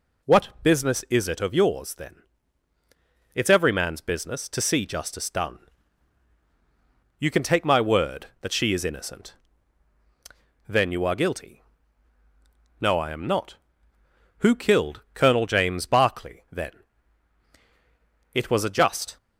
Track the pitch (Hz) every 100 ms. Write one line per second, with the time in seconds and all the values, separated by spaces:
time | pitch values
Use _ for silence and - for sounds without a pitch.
0 | _ _ - 185 - - 156 156 135 127
1 | - 120 92 82 98 131 196 65 69 -
2 | 67 - _ _ _ _ _ _ _ _
3 | _ _ _ 123 123 190 165 95 87 82
4 | - 85 85 - - - - 151 95 82
5 | - - - 92 80 64 _ _ _ _
6 | _ _ _ _ _ _ _ _ _ _
7 | _ _ 147 160 - 170 151 135 110 107
8 | 73 65 - _ 101 - 117 92 85 73
9 | - - - _ _ _ _ _ _ _
10 | _ _ - _ _ _ - 104 92 90
11 | 90 92 175 - - - _ _ _ _
12 | _ _ _ _ _ _ _ _ 107 90
13 | 78 78 101 196 - - _ _ _ _
14 | _ _ _ _ 214 240 - 190 76 76
15 | _ - 135 120 113 104 90 90 - 120
16 | 127 - - - _ 87 76 _ _ _
17 | _ _ _ _ _ _ _ _ _ _
18 | _ _ _ - - 113 104 98 151 -
19 | - - _